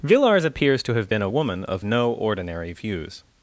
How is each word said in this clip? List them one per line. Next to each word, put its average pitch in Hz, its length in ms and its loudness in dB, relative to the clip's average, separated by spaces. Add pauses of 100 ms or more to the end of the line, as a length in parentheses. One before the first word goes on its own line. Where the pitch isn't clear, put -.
Villars 208 420 4
appears 139 380 2
to 123 100 -2
have 110 160 -2
been 107 160 0
a 95 80 0
woman 107 360 -2
of 98 200 -6
no 117 300 0
ordinary 87 600 -4
views. 87 520 -8 (180)